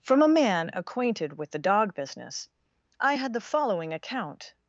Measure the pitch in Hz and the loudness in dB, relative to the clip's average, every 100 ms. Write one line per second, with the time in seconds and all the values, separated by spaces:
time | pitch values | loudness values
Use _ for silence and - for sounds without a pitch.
0 | - 269 311 320 254 175 165 - 175 247 | 4 6 8 6 4 2 0 -6 -6 -2
1 | 247 220 151 143 151 151 185 202 214 165 | -2 -2 -6 -6 -8 -2 2 2 2 -4
2 | 139 120 120 - - _ _ _ _ _ | -10 -10 -12 -12 -14 _ _ _ _ _
3 | 269 285 269 226 - 302 277 180 160 156 | 0 0 -2 -6 -2 0 0 -2 -4 -8
4 | - 254 160 - - _ | -6 -8 -8 -12 -20 _